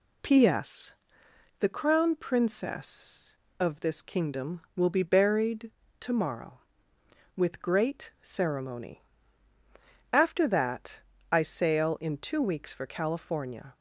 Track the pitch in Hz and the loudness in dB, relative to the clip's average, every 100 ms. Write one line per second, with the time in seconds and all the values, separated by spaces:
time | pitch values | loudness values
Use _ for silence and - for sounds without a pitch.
0 | _ _ - 277 226 117 - - - _ | _ _ 4 6 8 4 -4 -8 -10 _
1 | _ _ - _ _ _ 202 - 294 320 | _ _ -20 _ _ _ -2 0 2 4
2 | 339 320 - 247 233 - - 143 - - | 2 -2 0 2 2 -2 -8 -8 -10 -10
3 | - - - _ _ _ 175 147 165 151 | -10 -12 -14 _ _ _ -2 0 -4 -4
4 | - 185 156 135 139 175 _ - 180 185 | -4 -2 -2 -4 -6 -8 _ -2 0 2
5 | 175 190 202 214 220 226 220 _ _ _ | 4 4 6 2 0 -4 -12 _ _ _
6 | - 240 160 117 - 127 _ _ _ _ | -4 0 0 -4 -12 -18 _ _ _ _
7 | _ _ _ - 175 - - 190 247 - | _ _ _ -2 -2 -2 0 2 2 -4
8 | - _ - - 170 139 131 120 113 - | -18 _ -10 -2 -2 -2 -6 -8 -10 -16
9 | _ _ _ _ _ _ _ - _ _ | _ _ _ _ _ _ _ -20 _ _
10 | _ 262 320 - 302 180 127 123 - - | _ 2 4 2 2 2 2 -4 -10 -20
11 | _ _ _ 165 160 - 165 156 156 156 | _ _ _ 0 0 0 2 2 0 -2
12 | 160 143 - 311 233 156 - - 135 - | -4 -6 -4 -2 0 -2 -6 -12 -10 -4
13 | 156 165 - 160 131 113 135 - | -4 -4 -4 -4 -4 -8 -14 -20